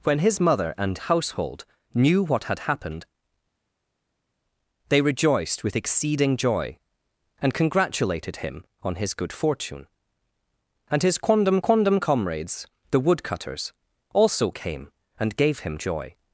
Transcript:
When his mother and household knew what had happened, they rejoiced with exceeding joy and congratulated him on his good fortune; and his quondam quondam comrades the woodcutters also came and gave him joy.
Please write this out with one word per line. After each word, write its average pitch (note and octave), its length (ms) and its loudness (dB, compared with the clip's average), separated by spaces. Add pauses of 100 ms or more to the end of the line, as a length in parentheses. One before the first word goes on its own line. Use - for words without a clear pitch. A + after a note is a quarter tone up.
When D3 160 2
his G3+ 200 2
mother A2+ 380 2
and G2 220 -2
household G2+ 640 -4 (300)
knew D#3+ 280 4
what C#3 220 0
had - 160 -4
happened, E2 440 -6 (1800)
they C#3+ 120 4
rejoiced C#3 640 2
with G#2+ 120 -2
exceeding C#3+ 600 0
joy F#2+ 420 -2 (640)
and C3+ 140 0
congratulated D3 800 -2
him C#2 280 -10 (180)
on F#2 140 -4
his G2 180 -4
good F2 180 -6
fortune; D2+ 540 -4 (1040)
and D3 120 0
his F3+ 160 2
quondam F#3+ 420 4
quondam G3+ 400 4
comrades F2+ 680 -2 (240)
the C#3 80 4
woodcutters C3 760 -2 (400)
also G3 380 4
came D2 400 -8 (280)
and A2 180 -2
gave D3 240 2
him D#2 180 -6
joy. D#2 360 -6 (180)